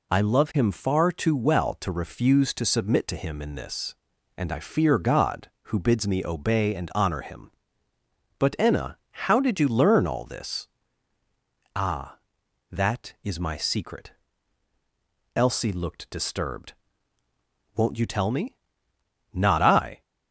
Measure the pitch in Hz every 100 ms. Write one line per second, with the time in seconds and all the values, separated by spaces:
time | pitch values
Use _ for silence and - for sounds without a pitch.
0 | _ 95 104 123 147 147 110 - 135 151
1 | 175 - 165 143 120 147 71 - - 85
2 | 85 - 123 139 135 - 117 117 98 127
3 | - - 82 76 73 71 - - - -
4 | _ _ _ - 87 76 - - 156 117
5 | 98 147 69 50 - _ - 107 95 117
6 | 104 95 85 82 87 113 107 92 85 104
7 | 98 76 - 65 52 _ _ _ _ _
8 | _ _ _ _ 139 - 226 123 67 -
9 | _ - - 220 262 196 139 113 170 220
10 | 85 60 58 - - - - _ _ _
11 | _ _ _ _ _ _ _ - 95 76
12 | 69 - _ _ _ _ _ 90 98 120
13 | - - 101 82 85 78 - - - -
14 | - _ _ _ _ _ _ _ _ _
15 | _ _ _ - 123 - 113 90 87 -
16 | - 82 - - 73 57 - _ _ _
17 | _ _ _ _ _ _ _ - 110 110
18 | - 110 98 131 240 _ _ _ _ _
19 | _ _ _ 92 101 80 95 185 - -
20 | _ _ _